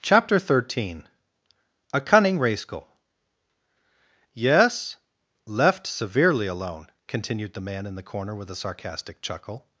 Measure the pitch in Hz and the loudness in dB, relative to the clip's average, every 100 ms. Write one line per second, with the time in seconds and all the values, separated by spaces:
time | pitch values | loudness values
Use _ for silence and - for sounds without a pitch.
0 | - 208 226 196 - 131 120 - 98 82 | 6 4 6 0 4 2 2 -4 -4 -8
1 | - _ _ _ _ _ _ _ _ 139 | -16 _ _ _ _ _ _ _ _ -4
2 | 139 214 196 185 120 107 - 80 - _ | 6 6 6 2 0 0 -6 -12 -14 _
3 | _ _ _ _ _ _ _ _ _ _ | _ _ _ _ _ _ _ _ _ _
4 | _ _ _ 117 120 160 233 - - - | _ _ _ -2 4 6 4 2 -14 -16
5 | _ _ _ _ - 107 156 185 - - | _ _ _ _ -8 2 2 2 -10 -8
6 | 107 113 180 135 98 90 92 82 80 _ | -2 2 2 2 -2 -4 -6 -8 -14 _
7 | - 117 - 110 104 104 95 98 101 95 | -8 -8 -4 -6 -6 -8 -8 -8 -8 -12
8 | 92 101 98 104 95 90 98 90 95 80 | -8 -8 -8 -10 -10 -8 -8 -8 -10 -10
9 | - - - 90 - 113 _ _ | -14 -14 -10 -10 -10 -14 _ _